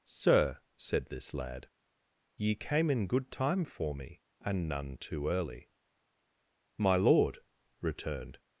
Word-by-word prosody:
"Sir," - - +5 0.2
said - - +1
this - - -6
lad, 65 0 -7 0.7
"ye 105 0 0
came 150 +8 +1
in 125 -8 +2
good 130 +7 0
time 145 +8 0
for 80 - -4
me, 70 -2 -12 0.2
and 95 -4 -1
none 70 -3 -5
too 75 +2 -5
early." 90 -1 -3 1.1
"My 95 -3 +4
lord," 90 - +5 0.4
returned - - -4
95 Hz, 125 wpm, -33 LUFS, -, 1.1 s, Sir